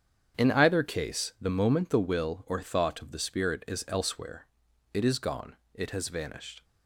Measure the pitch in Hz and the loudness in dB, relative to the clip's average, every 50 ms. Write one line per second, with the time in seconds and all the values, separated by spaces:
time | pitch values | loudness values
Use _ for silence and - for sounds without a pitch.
0 | _ _ _ _ _ _ _ - 120 131 110 135 147 165 180 170 147 - - 101 | _ _ _ _ _ _ _ 2 2 4 6 6 6 6 6 4 0 0 -2 -4
1 | 78 - - - - - _ _ 98 95 92 92 101 113 135 165 185 - - 120 | -4 -2 -4 -6 -6 -6 _ _ -2 0 2 4 4 4 4 2 2 2 2 2
2 | 95 87 90 85 80 80 82 90 - - 113 107 85 - - 92 85 82 - - | 4 4 2 0 0 -2 -4 -6 -6 -6 -6 -6 -4 0 2 2 2 2 0 -6
3 | - 73 71 80 - - - 92 95 90 80 - - - 92 87 - - 95 95 | -14 -12 -8 -8 -8 -4 -2 0 0 0 -2 -4 -6 -8 -8 -6 -4 -2 -2 -2
4 | - - - - - - - - - _ _ _ _ _ _ _ _ _ - 104 | -2 -2 -6 -6 -12 -12 -14 -16 -18 _ _ _ _ _ _ _ _ _ -2 0
5 | 110 127 131 - - 82 71 - - - - _ _ _ _ - - - - 95 | 2 2 0 0 -2 -4 -4 -4 -10 -14 -18 _ _ _ _ -6 -6 -4 -4 -6
6 | 87 - 87 82 76 69 - - - - - - _ _ _ _ _ | -6 -4 -6 -6 -6 -6 -10 -12 -14 -14 -16 -18 _ _ _ _ _